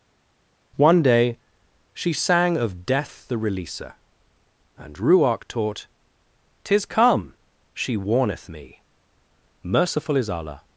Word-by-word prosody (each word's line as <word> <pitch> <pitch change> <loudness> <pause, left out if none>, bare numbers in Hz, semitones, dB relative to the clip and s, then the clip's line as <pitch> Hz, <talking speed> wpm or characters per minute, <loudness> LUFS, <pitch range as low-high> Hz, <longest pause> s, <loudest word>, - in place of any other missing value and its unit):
One 160 +4 +6
day 120 -2 +3 0.5
she 170 - -3
sang 175 +1 +2
of 95 - -4
Death 135 +5 -3
the 120 - -2
releaser, 95 -8 -6 0.8
and 75 - -17
Ruark 125 - +3
taught, 105 -3 -5 0.8
''Tis 205 0 +1
come! 235 0 +2 0.4
she 120 - -3
warneth 110 0 -2
me! 75 -3 -16 0.8
Merciful 150 - 0
is 120 -5 -1
Allah!' 80 -5 -8
120 Hz, 105 wpm, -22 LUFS, 95-160 Hz, 0.8 s, One